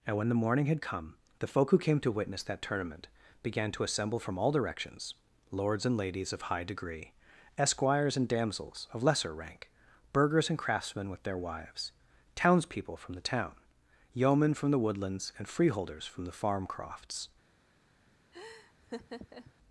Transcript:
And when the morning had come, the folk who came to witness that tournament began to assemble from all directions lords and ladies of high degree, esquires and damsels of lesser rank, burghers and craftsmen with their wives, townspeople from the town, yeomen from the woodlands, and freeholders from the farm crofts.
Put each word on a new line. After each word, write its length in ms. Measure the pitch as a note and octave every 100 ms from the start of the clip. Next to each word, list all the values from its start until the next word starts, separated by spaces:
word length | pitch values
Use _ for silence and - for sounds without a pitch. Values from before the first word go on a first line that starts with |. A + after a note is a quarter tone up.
And 120 | - G#2
when 120 | A2+
the 60 |
morning 300 | A#2 A2+ B2+
had 160 | C#3+ D#3+
come, 340 | - F2+ D#2+ - _ _
the 80 | B2+
folk 240 | C#3 C3+
who 60 | F#3
came 220 | - D3
to 100 | C3
witness 320 | G#2 F#2+ F#2+
that 180 | - G2
tournament 460 | - G2+ F2+ D#2 - - - -
began 280 | A#2 A2+ G#2+
to 100 | -
assemble 360 | G#2 - G#2+ A2+
from 180 | - F#2
all 140 | A#2
directions 640 | D3 G2 - - - - - _ _ _
lords 340 | F#2+ G2+ G#2
and 120 | B2+ A#2
ladies 340 | F#2+ F#2+ F#2+
of 120 | F#2
high 200 | - F2
degree, 480 | F2 G2 F2+ D#2+ D2+ _ - - - -
esquires 580 | C#3+ - C3+ C#3+ D3
and 120 | C3+ A#2+
damsels 600 | A#2 A2+ F#2+ D2+ - -
of 100 | A2+
lesser 320 | C3+ C#3+ F2
rank, 340 | D#2 D#2+ - - _ - - -
burghers 360 | C3+ D3 D#3+ D3+
and 80 | D#3+
craftsmen 520 | - G#2+ - G#2+ G2
with 140 | F2+
their 140 | G#2 F#2
wives, 540 | F2 D#2+ D#2+ - - _ _ _ _
townspeople 600 | - F3 F3+ - G#2+ -
from 200 | E2+ -
the 60 | F#2
town, 300 | - B2 E2+ - _ _ _ _ _
yeomen 400 | A#2+ C3+ C#3 D3+
from 160 | D3 C#3+
the 80 | C#3
woodlands, 540 | A2 G2+ F#2+ F#2+ - -
and 100 | G#2
freeholders 580 | - E3+ G#2 E2 D#2 -
from 180 | -
the 80 | F2
farm 360 | - G#2+ G2 F#2
crofts. 640 | - - - - - - _ _ _ _ _ _ _ _ _ _ F4 A4 A4+ - _ _ A#3 - A#3+ - - - _ _